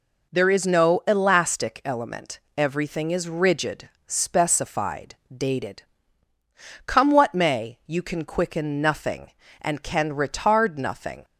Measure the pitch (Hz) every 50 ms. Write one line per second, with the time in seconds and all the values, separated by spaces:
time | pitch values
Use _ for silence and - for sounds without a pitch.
0 | _ _ _ _ _ _ - 175 185 190 196 196 175 185 180 165 165 165 175 -
1 | _ - 214 196 190 196 190 175 165 - - - - 113 _ - _ 139 127 117
2 | 120 113 107 107 - - - - _ _ _ - 147 139 135 147 151 143 - 165
3 | 156 160 175 185 170 170 160 170 185 190 170 139 - 107 - - - - _ _
4 | _ _ - - - - - 185 175 170 - - 131 - - - 101 92 73 -
5 | - - - _ _ _ 131 123 139 135 135 127 117 101 98 - _ _ _ _
6 | _ _ _ _ _ _ _ _ _ _ _ _ - - - - - - - 247
7 | 269 294 285 285 285 - - 180 175 156 135 113 113 117 120 _ _ - 156 175
8 | - - 185 170 151 - - - 180 - - 170 151 151 143 143 147 156 147 -
9 | - 123 85 67 69 - _ _ _ - - _ - 151 151 143 - - 175 160
10 | 151 156 143 143 147 131 - - - 208 214 220 226 214 156 143 131 107 90 -
11 | - 78 65 69 - _ _